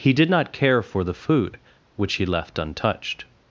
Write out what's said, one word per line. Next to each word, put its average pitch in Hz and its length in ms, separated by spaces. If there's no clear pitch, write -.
He 139 120
did 160 180
not 165 200
care 131 300
for 95 220
the 87 100
food 127 460
which 101 200
he 98 100
left 85 320
untouched. - 680